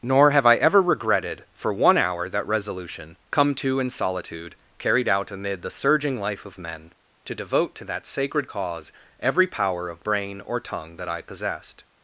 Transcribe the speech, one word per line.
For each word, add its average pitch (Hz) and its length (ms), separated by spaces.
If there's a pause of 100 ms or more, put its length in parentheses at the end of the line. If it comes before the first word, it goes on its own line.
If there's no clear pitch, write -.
Nor 135 280
have 139 140
I 117 100
ever 170 260
regretted 107 720
for - 180
one 135 260
hour 90 300
that 98 200
resolution, 92 680 (120)
come 143 260
to 135 240
in 127 120
solitude, 87 640 (220)
carried 113 320
out 98 220
amid 98 300
the 90 100
surging 139 480
life 101 260
of 98 120
men, 82 360 (320)
to 117 100
devote 123 420
to 110 80
that 92 200
sacred 139 420
cause 87 460 (300)
every 170 260
power 92 420
of 85 140
brain 101 380
or 120 180
tongue 82 380
that 85 120
I 85 120
possessed. 92 640 (200)